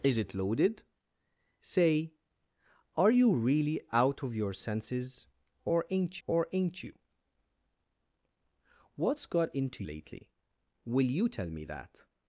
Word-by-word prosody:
Is 135 -3 +4
it 110 - -2
loaded? 105 - +1 0.8
Say, 160 -3 +2 0.8
are 195 +6 +7
you 245 -3 +6
really 150 +6 +2
out 130 +5 +3
of 125 -4 -4
your 105 -2 -1
senses, 120 +6 -4 0.4
or 170 0 +1
ain't 185 -1 -1
or 165 0 +1
ain't 185 -1 -2
you? - - -12 2.0
What's 290 +1 0
got 170 -1 0
into 135 -1 -3
lately? 75 0 -12 0.6
Will 130 +2 +2
you 185 - +1
tell 90 - -6
me 80 -1 -8
that? - - -12
140 Hz, 120 wpm, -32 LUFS, 115-175 Hz, 2.0 s, are